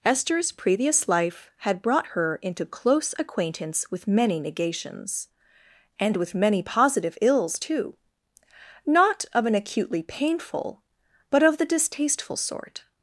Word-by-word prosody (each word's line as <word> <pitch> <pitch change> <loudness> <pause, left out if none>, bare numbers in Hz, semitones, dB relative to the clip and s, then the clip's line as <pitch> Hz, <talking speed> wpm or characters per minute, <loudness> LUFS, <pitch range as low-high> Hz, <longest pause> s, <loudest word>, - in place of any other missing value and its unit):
Esther's 330 +9 +2
previous 280 +11 +2
life 170 -1 0
had 200 -4 -2
brought 255 +9 +1
her 160 -2 -2
into 180 -3 -5
close 275 - +1
acquaintance 165 - -3
with 185 +1 -8
many 205 -4 +2
negations, 170 +7 -5 0.7
and 205 0 +1
with 175 -1 -4
many 200 -1 +2
positive 225 -8 +2
ills 235 - +3
too, 315 - -4 0.9
not 375 +6 +5
of 240 0 +2
an 230 -2 +2
acutely 205 -5 -2
painful, 315 - -4 0.5
but 280 +2 +5
of 315 -1 +7
the 330 - +1
distasteful 310 -2 0
sort. - - -5
215 Hz, 130 wpm, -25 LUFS, 175-295 Hz, 0.9 s, of